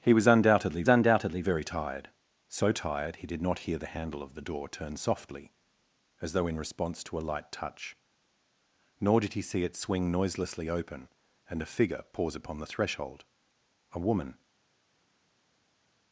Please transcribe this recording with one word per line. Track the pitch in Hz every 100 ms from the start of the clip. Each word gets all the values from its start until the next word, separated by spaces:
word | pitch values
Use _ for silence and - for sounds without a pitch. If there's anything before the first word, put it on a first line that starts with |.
He | -
was | 113
undoubtedly | 107 117 110 104 95 80 101
undoubtedly | 123 113 110 95 87
very | 87 82
tired | 76 85 76 67 - _ _ _ _
so | - 104
tired | 107 80 73 76 -
he | 73
did | 80
not | 90 85 -
hear | 78
the | 78
handle | 82 80 73
of | 69
the | 73
door | 73 76 71
turn | - 78
softly, | 76 - 101 - 69 73 _ _ _ _ _ _ _
as | 85
though | 90 85
in | 80
response | 76 - 85 80
to | - 85
a | 80
light | 76 -
touch; | - 73 - - - _ _ _ _ _ _ _ _ _ _
nor | 98 113
did | 104
he | 104
see | - 98
it | 87
swing | - - 95 90
noiselessly | 87 95 87 90 - 80
open | 85 82 71 65 _ _ _ _
and | 82
a |
figure | 80 - 104 71 -
pause | - 82 76
upon | - 76
the | 76
threshold. | - 104 - 69 69 - _ _ _ _ _ _
A | 87
woman. | 90 104 67 - _ _ _ _ _ _ _ _ _ _ _ _ _ _ _ _ _